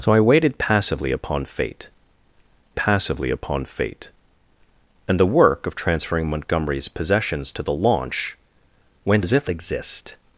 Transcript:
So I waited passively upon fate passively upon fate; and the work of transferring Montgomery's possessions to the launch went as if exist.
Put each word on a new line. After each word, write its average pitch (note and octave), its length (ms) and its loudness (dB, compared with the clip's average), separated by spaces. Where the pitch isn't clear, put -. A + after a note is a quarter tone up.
So G#2 120 4
I A2 60 6
waited C3+ 380 4
passively D2+ 540 0
upon C#2 340 -2
fate - 440 -8
passively C#2+ 560 0
upon C2+ 360 -4
fate; - 460 -8
and F#2 140 2
the F#2 60 6
work A2 400 4
of - 80 -6
transferring E2 520 -2
Montgomery's D2+ 640 -2
possessions E2 640 -2
to - 80 -10
the - 120 -2
launch D#2+ 680 -2
went G2+ 220 2
as F2+ 140 0
if C#3 160 0
exist. - 680 -6